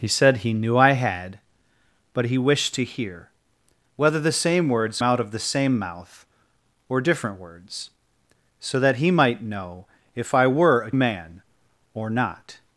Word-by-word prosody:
He 110 - -4
said 135 +5 +5
he 115 +1 -4
knew 115 +3 0
I 135 +1 +8
had, 95 -7 -4 0.8
but 125 -1 -1
he 130 +2 -1
wished 145 +2 +1
to 130 - -2
hear 115 -8 -9 0.7
"whether 155 +3 +2
the 160 +1 0
same 170 +2 +1
words 110 -3 -1
out 125 0 +2
of 115 -3 -4
the 110 - -8
same 135 0 0
mouth, 85 -4 -11 0.7
or 130 +1 -1
different 130 - -2
words," 90 +2 -13 0.7
so 135 - -3
that 135 0 +3
he 160 +8 +1
might 140 -10 +3
know 95 -4 -11 0.3
if 120 +2 -8
I 130 -1 +5
were 130 -2 +4
a 110 - -11
man 95 -9 -2 0.5
or 110 0 -8
not. 115 -5 -5
120 Hz, 165 wpm, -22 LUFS, 105-135 Hz, 0.8 s, I